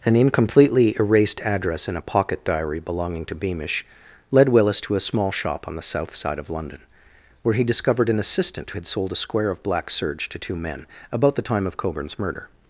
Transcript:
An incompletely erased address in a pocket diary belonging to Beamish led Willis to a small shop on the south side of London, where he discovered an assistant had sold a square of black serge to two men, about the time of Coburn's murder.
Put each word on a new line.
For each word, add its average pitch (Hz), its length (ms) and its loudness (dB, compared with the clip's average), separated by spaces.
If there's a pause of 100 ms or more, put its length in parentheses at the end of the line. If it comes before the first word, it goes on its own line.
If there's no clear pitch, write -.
An 113 120 4
incompletely 127 840 4
erased 107 420 2
address 95 460 -2
in 92 80 -4
a 80 60 -4
pocket - 420 -2
diary 80 360 -2
belonging 85 460 -6
to 82 100 -10
Beamish 85 500 -6 (460)
led 135 180 8
Willis 104 320 4
to - 140 -2
a 98 40 0
small 98 320 -2
shop - 360 -6
on 80 80 -8
the 80 60 -6
south 78 340 -4
side 73 240 -4
of 73 100 -12
London, 78 300 -8 (640)
where 117 100 2
he 120 100 2
discovered 117 460 2
an 110 100 2
assistant - 540 -2
had 90 140 -8
sold 95 240 -4
a 90 60 -2
square 107 340 0
of 90 120 -8
black 90 260 -2
serge - 400 -4
to - 100 -10
two - 160 -8
men, 80 300 -8 (260)
about 139 240 2
the 123 60 0
time 104 260 -2
of 87 80 -6
Coburn's 76 440 -6
murder. 95 280 -6 (220)